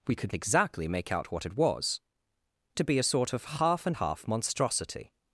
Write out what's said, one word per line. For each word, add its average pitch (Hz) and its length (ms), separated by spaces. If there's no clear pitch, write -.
We 123 80
could - 200
exactly 104 540
make 90 240
out 85 180
what 85 160
it 92 100
was. 120 440
To 165 80
be 139 140
a 127 40
sort 123 300
of - 120
half 165 420
and 170 100
half 78 320
monstrosity. - 840